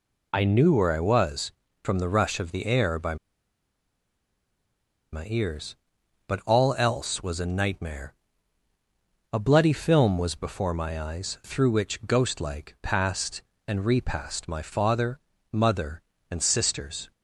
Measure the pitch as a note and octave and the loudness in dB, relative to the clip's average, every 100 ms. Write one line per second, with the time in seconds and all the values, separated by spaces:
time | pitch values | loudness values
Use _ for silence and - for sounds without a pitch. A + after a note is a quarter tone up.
0 | _ _ _ G2 G2+ G#2+ E3+ C3+ F2+ D#2 | _ _ _ 0 4 6 6 6 4 2
1 | F2 A#2+ E2+ C#2+ - _ _ _ - F#2+ | 2 2 2 -2 -10 _ _ _ -2 -2
2 | F2+ G#2 G2 - E2+ F#2 G2+ B2+ F#2+ E2 | 2 2 2 -2 -6 -6 -2 0 0 -2
3 | E2 D#2+ _ _ _ _ _ _ _ _ | -4 -6 _ _ _ _ _ _ _ _
4 | _ _ _ _ _ _ _ _ _ _ | _ _ _ _ _ _ _ _ _ _
5 | _ D#2+ G#2 A2+ G2 D2+ - - _ _ | _ -10 -4 -2 -2 -4 -12 -16 _ _
6 | _ _ - F#2+ - A#2 C3 B2+ A#2 A2+ | _ _ -6 -4 2 4 4 2 0 0
7 | - - F#2+ E2 F2 F#2 G2+ F#2 E2 D2 | -6 -6 -6 -4 -2 0 -2 -2 -8 -10
8 | C2+ _ _ _ _ _ _ _ _ _ | -12 _ _ _ _ _ _ _ _ _
9 | _ _ _ A2+ G#2 D3+ E3 C#3+ - D#3+ | _ _ _ -4 4 6 6 2 4 6
10 | A2+ F2+ F2 - E2 - F#2 E2 D#2+ D#2+ | 6 2 -2 -4 -10 -4 -4 -2 -4 -6
11 | D#2 E2 G2 - - - C3 A2 G2 - | -8 -8 -10 -12 -8 0 2 2 -2 -8
12 | G#2 B2 B2+ - D2+ C#2+ - _ - G2+ | 0 2 2 -2 -6 -8 -14 _ -2 0
13 | F#2+ F2+ - - _ _ - G2 G2+ B2+ | 0 -2 -8 -10 _ _ -6 -2 2 0
14 | - E2+ - - - E2+ - - G#2+ A#2 | 0 -6 -8 -10 -8 -8 -6 -2 0 0
15 | A#2+ B2+ _ _ _ G#2+ A2+ F#2+ D#2 D#2+ | -2 -6 _ _ _ 2 2 2 -4 -10
16 | _ _ _ E2+ - - A2 - D2 - | _ _ _ -4 0 0 -2 -4 -10 -12
17 | - _ | -14 _